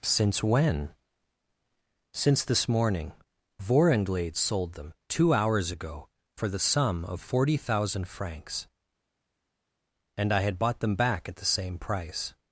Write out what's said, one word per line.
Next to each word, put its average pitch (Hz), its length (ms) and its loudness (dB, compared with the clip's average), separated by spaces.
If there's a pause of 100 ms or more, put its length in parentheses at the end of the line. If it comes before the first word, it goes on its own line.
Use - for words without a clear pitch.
"Since - 400 2
when?" 110 500 2 (1160)
"Since - 340 2
this - 220 0
morning. 110 460 0 (460)
Vorenglade 98 760 2
sold 90 380 -2
them, 76 200 -12 (140)
two 165 260 4
hours 107 380 2
ago, 78 380 -10 (280)
for 110 120 -2
the 95 120 -2
sum 101 460 0
of 92 140 -6
forty 143 380 0
thousand 104 500 -2
francs; - 600 -10 (1500)
and 104 140 0
I 98 100 4
had 98 180 0
bought 117 200 0
them 107 160 0
back 113 320 0
at - 100 -12
the - 80 -14
same 90 340 -4
price." - 560 -6 (160)